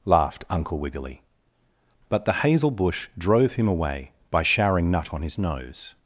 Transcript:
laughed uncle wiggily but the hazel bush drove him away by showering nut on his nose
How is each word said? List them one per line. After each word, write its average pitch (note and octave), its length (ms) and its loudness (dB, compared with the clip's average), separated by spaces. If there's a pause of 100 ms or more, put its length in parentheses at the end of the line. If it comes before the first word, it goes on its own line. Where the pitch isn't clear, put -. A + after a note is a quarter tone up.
laughed D#2+ 440 2
uncle E2 300 -4
wiggily C2+ 440 -10 (840)
but G#2 160 -2
the G#2+ 80 0
hazel D3+ 380 2
bush F#2 460 -2
drove A2+ 360 2
him A2+ 140 0
away D2+ 440 -4 (180)
by E2 140 0
showering F#2 480 4
nut E2+ 220 -2
on D2+ 80 -6
his D#2+ 160 -8
nose C#2+ 580 -6 (100)